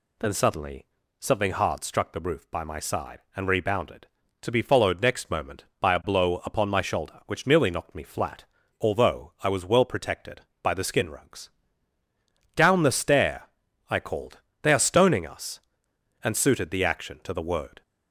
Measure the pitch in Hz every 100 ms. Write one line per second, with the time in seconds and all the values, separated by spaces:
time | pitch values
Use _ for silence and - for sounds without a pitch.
0 | _ _ 156 95 120 82 73 67 _ _
1 | _ _ - 113 98 90 98 71 - -
2 | - - 85 78 _ 85 78 78 - 87
3 | 64 62 _ - 95 92 82 98 76 -
4 | - _ _ _ - 117 - 135 101 87
5 | 123 - - 82 69 71 _ _ 98 87
6 | 98 95 90 90 - - 101 98 92 95
7 | 78 - - 101 127 160 107 87 - -
8 | - - 92 - _ _ _ _ 110 104
9 | 113 64 - _ 98 98 90 120 123 104
10 | - 85 - - _ _ 92 87 92 135
11 | 90 71 _ - - _ _ _ _ _
12 | _ _ _ _ _ - 165 190 147 -
13 | - 143 85 67 - _ _ _ _ 104
14 | - 76 64 - _ _ 151 143 - 165
15 | 190 113 78 - - - _ _ _ _
16 | _ _ 120 107 143 120 82 95 90 -
17 | - - - 87 82 85 71 - _ _
18 | _